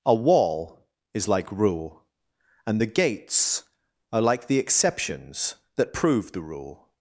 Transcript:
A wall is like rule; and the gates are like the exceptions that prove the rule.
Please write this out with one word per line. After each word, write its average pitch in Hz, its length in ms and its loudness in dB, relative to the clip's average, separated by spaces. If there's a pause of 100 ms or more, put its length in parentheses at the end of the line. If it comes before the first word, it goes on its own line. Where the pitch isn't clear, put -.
A 120 100 6
wall 113 720 2 (260)
is 101 140 -2
like 95 240 0
rule; 92 520 -2 (640)
and 110 160 0
the 113 60 2
gates - 760 -2 (480)
are 113 100 2
like 120 260 2
the 135 100 2
exceptions - 960 -2 (200)
that - 200 -2
prove 131 400 0
the 92 80 -8
rule. 71 480 -14 (120)